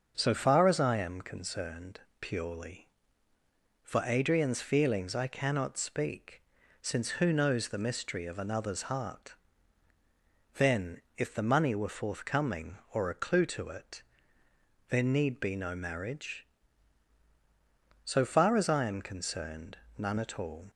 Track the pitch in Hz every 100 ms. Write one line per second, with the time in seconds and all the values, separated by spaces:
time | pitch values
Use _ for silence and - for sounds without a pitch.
0 | _ - 131 110 135 143 185 160 135 113
1 | 87 90 - 98 92 - 85 80 90 -
2 | _ _ - 95 85 85 82 90 _ _
3 | _ _ _ _ _ _ _ _ - 123
4 | - 123 139 165 143 117 - 139 147 101
5 | 90 120 131 - 139 143 135 - - -
6 | 151 - - - _ _ _ _ - 127
7 | 110 - 175 151 147 123 - 101 113 -
8 | - 95 85 92 98 110 107 90 - 135
9 | 107 - - - _ _ _ _ _ _
10 | _ _ _ _ _ - 135 117 87 -
11 | _ - 123 - 110 139 156 104 104 -
12 | 107 95 - 139 147 85 82 95 - 117
13 | 90 85 - 180 165 - 82 90 - -
14 | _ _ _ _ _ _ _ _ _ 123
15 | 127 139 143 120 101 95 90 90 87 85
16 | 101 147 - - _ _ _ _ _ _
17 | _ _ _ _ _ _ _ _ _ _
18 | - 135 127 160 185 233 180 151 117 98
19 | - 95 - 92 80 80 87 - - -
20 | 101 107 110 - 85 80 98